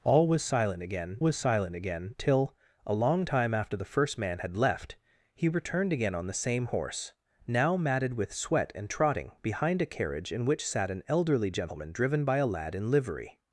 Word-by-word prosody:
All 160 +2 +7
was 165 -2 +3
silent 100 -6 +1
again 90 +2 -6
was 160 -3 +3
silent 100 -6 +1
again 90 +4 -6
till, 135 -1 +3 0.3
a 105 - 0
long 155 - +3
time 120 -7 +2
after 105 -1 -1
the 95 -2 -7
first 140 +2 +1
man 90 -5 -3
had 90 -1 -6
left, - - +1 0.4
he 165 - +1
returned 175 +2 0
again 110 - 0
on 85 +1 -4
the 95 - -6
same 125 +2 0
horse, - - -4 0.3
now 125 +10 +4
matted 130 -6 +1
with 100 -4 -3
sweat - - 0
and 105 - -8
trotting 150 +4 +1
behind 155 - 0
a - - +1
carriage 75 - -5
in 120 +2 -2
which 150 +3 +1
sat 95 -1 0
an 95 -1 -5
elderly 150 - +2
gentleman 80 -5 -6
driven 135 - +1
by 130 0 +2
a 140 - +3
lad 80 -8 -4
in 105 +5 -3
livery. 145 -1 0
120 Hz, 200 wpm, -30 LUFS, 95-150 Hz, 0.4 s, All